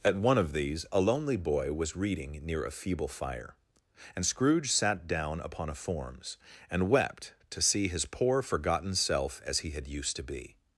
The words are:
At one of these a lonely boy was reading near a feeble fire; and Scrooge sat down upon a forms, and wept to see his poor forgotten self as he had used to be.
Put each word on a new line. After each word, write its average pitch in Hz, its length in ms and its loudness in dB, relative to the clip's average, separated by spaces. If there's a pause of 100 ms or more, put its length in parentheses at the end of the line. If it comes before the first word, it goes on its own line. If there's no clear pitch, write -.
At 98 120 6
one 113 240 6
of 80 140 2
these 76 380 -2
a 101 80 4
lonely 127 380 4
boy 73 360 0
was 78 220 -2
reading 80 480 -2
near 78 220 -2
a - 60 -6
feeble 80 360 -2
fire; 64 480 -6 (600)
and 90 100 -2
Scrooge 147 460 4
sat 104 340 2
down 80 360 -2
upon 78 280 -6
a 76 60 -6
forms, 64 640 -6 (340)
and 92 180 2
wept - 440 2 (180)
to 82 100 -6
see 101 260 2
his 80 180 -2
poor 127 360 2
forgotten 85 540 0
self 69 500 0
as - 140 -2
he 82 120 -4
had 73 160 -6
used 71 300 -4
to - 80 -8
be. 67 360 -10 (180)